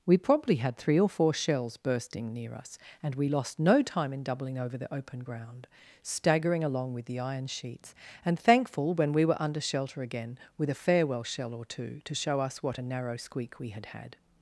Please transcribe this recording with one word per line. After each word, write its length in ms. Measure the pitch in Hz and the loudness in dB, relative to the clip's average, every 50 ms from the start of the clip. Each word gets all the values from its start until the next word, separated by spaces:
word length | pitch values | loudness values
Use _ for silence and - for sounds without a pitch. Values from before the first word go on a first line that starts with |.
| _ | _
We 120 | 180 175 | 6 6
probably 380 | 185 - - 285 302 - 247 180 | 6 8 4 4 4 4 2 2
had 220 | 117 120 131 117 | 2 2 -2 -4
three 220 | - - - 147 165 | -2 2 4 6 6
or 80 | 208 | 4
four 260 | 196 - - 165 160 151 | 4 4 4 4 4 4
shells 440 | - - - 151 131 120 117 - | 2 0 0 0 0 0 -4 -8
bursting 560 | - - 131 127 123 - - - 101 117 113 113 | -4 0 0 0 0 -2 -6 -8 -8 -6 -6 -6
near 220 | 120 117 113 113 | -8 -8 -8 -10
us, 220 | 113 117 - - - - - - _ - | -12 -12 -16 -18 -18 -20 -20 -16 _ -6
and 120 | 151 127 | -4 -2
we 140 | 135 143 | 0 0
lost 320 | 143 147 143 127 - - - | 2 2 0 0 -2 -4 2
no 240 | 156 175 220 285 269 | 4 6 6 6 4
time 300 | - - 180 151 139 139 | 2 -2 -2 -2 -2 -4
in 100 | 135 135 | -6 -4
doubling 340 | 135 127 131 139 131 131 | -4 -4 -4 -4 -6 -4
over 200 | 127 127 123 127 | -4 -4 -4 -6
the 160 | 123 123 - 139 | -8 -8 -6 -6
open 320 | 139 123 - - 123 | -8 -8 -8 -12 -10
ground, 460 | 123 123 120 113 117 113 120 123 127 _ _ - - - - _ | -10 -8 -10 -10 -10 -12 -14 -16 -18 _ _ -20 -20 -20 -20 _
staggering 600 | _ - - - - 170 156 160 156 170 175 165 | _ -10 -10 0 2 4 4 4 2 2 0 2
along 300 | 160 147 131 127 127 131 | 0 0 0 -2 -2 -4
with 140 | 123 120 117 | -6 -8 -8
the 120 | - 123 123 | -6 -6 -6
iron 280 | 123 131 135 131 131 | -4 -4 -6 -6 -6
sheets, 480 | 131 - - - 123 117 - - - - - - - - - - | -8 -8 -10 -10 -10 -12 -14 -18 -20 -20 -20 -20 -20 -20 -4 -2
and 140 | 175 170 165 | -2 -2 4
thankful 560 | - 233 233 254 247 - - - 143 160 180 | 6 6 6 6 6 0 -2 -2 0 0 2
when 180 | 165 156 147 | 2 2 4
we 120 | 147 156 160 | 4 4 4
were 160 | 160 160 - | 4 4 0
under 200 | 160 151 151 156 | 0 -4 -4 -4
shelter 420 | - - - 135 135 131 - 139 | -4 -2 -2 -2 -4 -4 -6 -10
again, 360 | 131 117 123 120 113 117 123 - - - _ - | -8 -8 -6 -8 -8 -8 -12 -14 -18 -20 _ -2
with 100 | 151 143 | -2 -2
a 60 | 139 | -2
farewell 500 | - - - 175 175 160 143 127 117 117 | 0 2 4 6 6 4 2 0 -4 -4
shell 300 | - - - 127 117 120 | -6 -6 -6 -6 -8 -8
or 100 | 117 117 | -10 -10
two 360 | _ - - 120 117 120 151 _ | _ -10 -8 -8 -8 -10 -12 _
to 100 | - 151 | -8 -6
show 260 | - - 156 143 139 | -4 -2 0 0 0
us 220 | 135 131 - - | 0 -2 -4 -4
what 180 | - 139 123 | -4 -4 -4
a 40 | - | -4
narrow 360 | 123 127 131 127 127 120 117 | -6 -6 -6 -4 -4 -6 -6
squeak 420 | 120 - - - 139 120 113 - - | -8 -10 -8 -8 -8 -8 -8 -10 -12
we 100 | 131 117 | -12 -10
had 180 | 101 113 107 | -10 -12 -14
had. 300 | - - 110 - 123 - _ _ _ _ _ | -14 -14 -14 -14 -16 -18 _ _ _ _ _